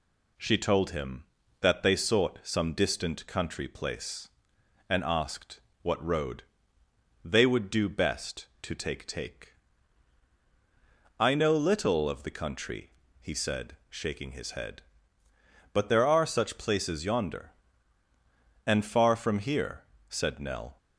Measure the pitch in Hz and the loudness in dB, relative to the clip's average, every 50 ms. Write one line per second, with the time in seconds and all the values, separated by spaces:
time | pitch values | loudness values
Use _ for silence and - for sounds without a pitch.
0 | _ _ _ _ _ _ _ _ - - 113 98 - - 101 98 92 80 85 76 | _ _ _ _ _ _ _ _ 0 0 0 0 4 2 4 4 2 0 -4 -6
1 | 69 65 65 65 - _ _ _ _ _ _ _ - 92 87 - - 98 95 - | -6 -6 -10 -12 -16 _ _ _ _ _ _ _ 4 4 4 6 4 2 4 4
2 | - - 113 104 87 - - - - - - 92 85 85 78 95 101 90 - - | 2 2 2 2 2 0 -2 -10 -12 -4 -2 0 0 0 2 0 0 0 0 -4
3 | - 85 78 - - - - 95 87 78 - - 69 65 - - - 69 58 - | -4 -4 -4 -6 -10 -6 -4 -2 -2 -2 -4 -8 -8 -10 -8 -6 -6 -6 -6 -6
4 | - - - - - - _ _ _ _ _ _ _ _ _ _ _ _ 95 90 | -8 -10 -10 -12 -14 -18 _ _ _ _ _ _ _ _ _ _ _ _ -2 0
5 | 71 76 85 80 76 - - - - _ - - _ _ _ _ _ 87 80 - | 0 0 0 0 -2 -4 -8 -14 -16 _ -20 -20 _ _ _ _ _ -2 -2 -2
6 | 76 82 85 78 71 64 57 - - _ _ _ _ _ _ _ _ _ _ _ | 0 -2 0 0 -2 -4 -8 -12 -14 _ _ _ _ _ _ _ _ _ _ _
7 | _ _ _ _ - 87 92 110 127 127 123 123 101 95 113 110 104 92 - - | _ _ _ _ -6 2 6 6 6 6 4 2 0 0 0 0 0 0 2 2
8 | 92 73 58 - - - - - - _ _ _ - - 80 - - 80 69 69 | 0 0 0 -4 -10 -12 -14 -14 -18 _ _ _ -12 -12 -10 -6 -6 -6 -6 -6
9 | - - - 82 69 - - _ - _ _ _ _ _ _ _ _ _ _ _ | -10 -10 -8 -8 -8 -8 -12 _ -20 _ _ _ _ _ _ _ _ _ _ _
10 | _ _ _ _ _ _ _ _ _ _ _ _ _ _ _ _ _ _ _ _ | _ _ _ _ _ _ _ _ _ _ _ _ _ _ _ _ _ _ _ _
11 | _ _ _ - 110 127 139 151 156 156 160 156 143 175 208 - - 110 87 78 | _ _ _ 0 2 2 4 4 4 4 4 4 4 2 0 2 2 2 2 2
12 | 76 73 71 - - 80 - - 85 73 67 - - - 58 50 - _ _ _ | 2 0 -2 -4 -8 -10 -8 -6 -6 -6 -6 -8 -8 -8 -10 -10 -10 _ _ _
13 | _ _ _ _ _ - 80 - - - 67 64 60 - - _ _ _ - - | _ _ _ _ _ -8 -6 -4 -4 -4 -4 -6 -8 -12 -18 _ _ _ -14 -6
14 | - 80 71 - 69 67 65 64 58 - - - 58 52 50 - _ _ _ _ | -6 -6 -6 -6 -10 -12 -12 -12 -12 -10 -8 -8 -10 -10 -10 -16 _ _ _ _
15 | _ _ _ _ _ _ _ _ _ _ _ - _ _ _ 101 101 - 117 113 | _ _ _ _ _ _ _ _ _ _ _ -20 _ _ _ -2 2 4 4 4
16 | 120 143 156 165 160 156 - 120 110 - - - - - 107 98 - - 82 73 | 6 6 4 4 4 2 0 -2 -2 -2 -4 -8 -2 0 0 0 0 -2 -4 -4
17 | 80 98 113 123 104 80 - - - - _ _ _ _ _ _ _ _ _ _ | -2 -2 0 0 -2 -4 -6 -10 -12 -14 _ _ _ _ _ _ _ _ _ _
18 | _ _ _ _ _ _ _ _ _ _ _ _ _ - 107 104 101 - - 120 | _ _ _ _ _ _ _ _ _ _ _ _ _ 2 2 2 2 2 4 6
19 | 117 117 113 113 - 117 104 101 101 131 147 127 69 - - - _ _ _ _ | 6 6 4 2 0 0 0 0 0 -2 -2 -2 -2 -4 -6 -14 _ _ _ _
20 | _ _ - - - 78 64 - 71 69 64 57 57 62 - _ _ _ _ | _ _ -4 -2 -2 -2 -2 -4 -8 -6 -6 -8 -8 -12 -16 _ _ _ _